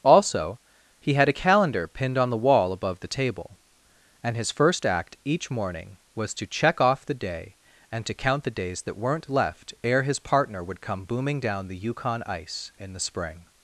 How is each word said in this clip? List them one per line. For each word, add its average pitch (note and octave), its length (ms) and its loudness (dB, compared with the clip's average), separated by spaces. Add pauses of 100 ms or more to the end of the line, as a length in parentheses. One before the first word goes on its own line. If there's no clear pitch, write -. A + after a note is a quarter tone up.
Also, B2+ 560 6 (400)
he D3 140 0
had C#3 160 6
a F#3 40 2
calendar F3 560 2
pinned C3 300 -2
on B2+ 120 2
the A#2 80 0
wall A2+ 340 6
above F#2 280 -4
the - 80 -12
table, A#2 500 -6 (680)
and A#2 120 -2
his A2+ 160 -4
first D#3+ 340 2
act F2+ 380 -2
each D#3 260 -4
morning G2 480 -6 (180)
was G#2+ 180 -4
to G#2+ 120 -8
check - 360 0
off C3 240 2
the D3 80 -4
day F2+ 420 -8 (360)
and A2+ 140 -6
to A2 80 -6
count C#3 300 -2
the B2+ 60 -2
days F#2 320 -6
that F#2 160 -8
weren't C#3 320 -2
left B2 440 -2 (100)
ere B2+ 200 2
his C#3 160 -2
partner G#2 440 0
would F2+ 180 -10
come F#2+ 240 -6
booming C3+ 340 -4
down G2 280 -4
the F#2 80 -8
Yukon A#2 500 -6
ice - 520 -10
in F#2+ 160 -12
the F#2 60 -12
spring. E2+ 460 -8 (180)